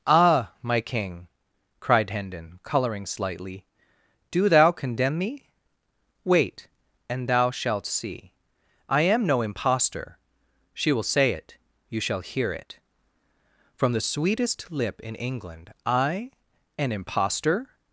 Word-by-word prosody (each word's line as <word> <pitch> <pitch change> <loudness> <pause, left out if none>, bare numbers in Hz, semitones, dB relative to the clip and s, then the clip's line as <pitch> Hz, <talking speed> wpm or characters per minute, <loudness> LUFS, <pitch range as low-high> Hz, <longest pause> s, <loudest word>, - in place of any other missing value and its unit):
"Ah, 160 - +6
my 120 -1 +1
King," 95 -7 -5 0.5
cried 110 -4 +4
Hendon, 90 -4 -8
colouring 120 -8 -1
slightly, 95 0 -6 0.7
"do 195 +4 +3
thou 160 0 +9
condemn 135 0 -2
me 245 +9 -4 0.8
wait, 180 -2 +2 0.4
and 125 +1 -5
thou 125 0 +4
shalt 105 -6 -3
see. - - -4 0.6
I 135 +3 +4
am 205 +6 +3
no 130 -5 +3
impostor 125 +5 0 0.6
she - - +1
will - - 0
say - - +3
it; - - -10 0.3
you 110 - -4
shall - - -2
hear - - -3
it - - -12 1.0
from 130 - +1
the 115 - 0
sweetest 200 - -1
lip 120 - -3
in 110 0 -10
England. 90 -10 -8
I 145 - 0 0.5
an 140 -6 -1
impostor? 105 - 0
125 Hz, 125 wpm, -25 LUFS, 105-155 Hz, 1.0 s, thou